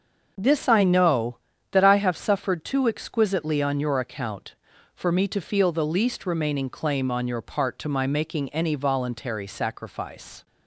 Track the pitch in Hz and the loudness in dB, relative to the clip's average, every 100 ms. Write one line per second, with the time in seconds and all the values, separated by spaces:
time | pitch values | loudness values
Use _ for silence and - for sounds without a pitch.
0 | _ _ _ - 220 294 - 220 190 180 | _ _ _ -2 2 2 4 4 6 4
1 | 180 131 117 - _ _ _ 196 196 202 | 4 2 -2 -8 _ _ _ 4 6 6
2 | 196 170 - 202 - 170 - 277 254 214 | 2 -2 -2 0 0 -4 -2 0 0 -2
3 | - - 208 190 156 151 143 143 147 135 | -6 0 2 0 0 0 0 0 0 0
4 | 123 - 120 101 - _ _ - _ _ | -2 -6 -6 -6 -12 _ _ -20 _ _
5 | 180 175 196 202 - 202 185 160 151 175 | 0 2 0 -2 -2 2 2 2 0 0
6 | 240 - 185 165 151 143 131 - 156 139 | 0 -2 -4 -2 0 0 -4 -2 -2 0
7 | 131 123 123 120 - - 131 - 156 139 | 0 -2 -2 -4 -4 -2 -2 -2 -4 -2
8 | 131 147 156 156 139 156 165 147 139 135 | 0 -2 -2 -4 -4 -2 -2 0 0 0
9 | 123 120 127 107 98 - 117 - 107 - | -2 -4 -6 -6 -6 -4 -6 -4 -10 -8
10 | 85 82 - - _ _ | -10 -12 -18 -20 _ _